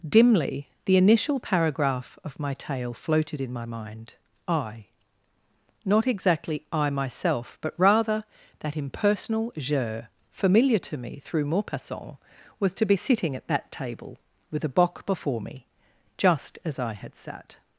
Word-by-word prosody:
Dimly, 210 - +5 0.2
the 190 -1 +6
initial 225 +9 +5
paragraph 150 - 0
of 150 -1 -10
my 145 -2 -2
tale 125 -3 -5
floated 155 +3 -1
in 130 -2 -4
my 120 -1 -6
mind. 110 0 -10 0.3
I 115 - -2 1.0
not 210 +3 +4
exactly 175 - 0
I 150 -2 +1
myself, 135 -3 -2
but 155 - -4
rather 215 +3 +4 0.4
that 150 0 -5
impersonal 210 - 0
je 125 -6 -1 0.3
familiar 220 +6 +4
to 150 - -6
me 125 +2 -9
through 150 +1 -2
Maupassant 175 +8 -4 0.4
was 195 -4 +1
to 220 - +2
be 200 - +5
sitting 190 - +1
at - - -12
that - - -2
table, - - -8 0.3
with 150 - -4
a 155 - 0
bock 175 +5 +2
before 145 - -2
me, 120 +4 -11 0.5
just 175 -6 +2
as 150 -4 -3
I 120 -3 -3
had 105 - -13
sat. - - -12
155 Hz, 145 wpm, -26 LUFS, 130-195 Hz, 1.0 s, the